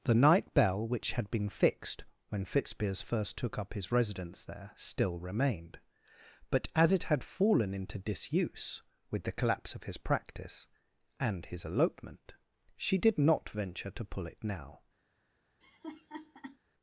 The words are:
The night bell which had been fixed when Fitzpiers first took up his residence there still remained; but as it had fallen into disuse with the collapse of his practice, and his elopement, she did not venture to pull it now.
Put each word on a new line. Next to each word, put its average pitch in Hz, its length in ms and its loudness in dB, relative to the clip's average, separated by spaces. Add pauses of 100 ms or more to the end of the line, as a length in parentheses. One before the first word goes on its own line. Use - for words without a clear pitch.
The 117 120 4
night 151 400 6
bell 107 320 4
which 117 240 -2
had 104 180 0
been 104 180 0
fixed - 580 0 (240)
when 101 140 -2
Fitzpiers - 600 -2
first - 340 -2
took - 220 -4
up 104 160 -6
his 101 160 -4
residence 101 520 0
there 87 320 -10
still 90 440 0
remained; 90 580 -2 (720)
but - 260 0
as 165 160 6
it 185 120 2
had 143 200 2
fallen 139 520 2
into 95 240 -6
disuse - 840 -2 (300)
with 101 140 -4
the - 120 -4
collapse - 380 0
of - 80 -10
his - 140 -8
practice, - 680 -4 (520)
and 101 260 -2
his - 200 -8
elopement, - 680 -2 (420)
she - 220 0
did 214 220 4
not 151 320 4
venture 98 400 -4
to 107 140 -6
pull 92 200 -4
it - 180 -10
now. 78 420 -8 (2000)